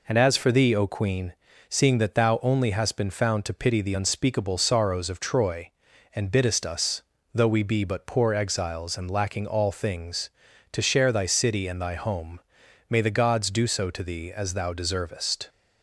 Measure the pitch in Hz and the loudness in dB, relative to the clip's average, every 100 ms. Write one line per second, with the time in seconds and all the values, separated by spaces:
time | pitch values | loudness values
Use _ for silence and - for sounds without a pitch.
0 | - 113 131 131 131 120 127 104 101 - | 2 6 6 4 4 4 4 4 0 0
1 | 104 92 90 - _ - _ - 139 123 | -2 -2 -6 -10 _ -20 _ 2 4 4
2 | 107 - 113 113 123 135 123 101 110 - | 2 4 2 2 2 2 2 0 -2 -2
3 | 101 - 117 110 - 101 127 113 98 98 | -4 0 0 0 -2 -2 0 2 0 -2
4 | 95 - 135 127 101 90 - 120 104 92 | -2 0 0 0 -2 -2 2 2 2 0
5 | 87 92 - 135 98 85 85 _ _ - | -4 -8 -2 2 0 -2 -12 _ _ -20
6 | _ - 101 127 120 - 82 85 - - | _ -6 0 2 2 0 -4 -4 -4 -6
7 | _ _ _ 113 117 110 101 110 95 95 | _ _ _ 2 2 2 0 -2 -2 -4
8 | - 131 117 104 101 - 85 82 85 - | -2 0 2 0 -2 -4 -4 -6 -8 -8
9 | 90 101 101 - 104 107 104 - 110 87 | -4 -2 -2 -4 -4 0 0 -2 -4 -4
10 | 85 87 - _ _ - _ - - 143 | -8 -8 -10 _ _ -20 _ -4 2 4
11 | 131 110 92 - 120 104 92 90 87 85 | 4 2 0 2 2 0 -4 -4 -6 -4
12 | 113 92 82 85 _ _ - _ _ 117 | -4 -6 -8 -16 _ _ -20 _ _ 0
13 | 110 104 117 117 101 104 117 - 92 - | 2 2 2 2 0 0 0 0 -4 -4
14 | 90 85 85 98 98 95 87 87 87 92 | -8 -8 -8 -6 -6 -4 -4 -4 -4 -4
15 | 85 - - - - _ _ _ | -4 -6 -6 -6 -10 _ _ _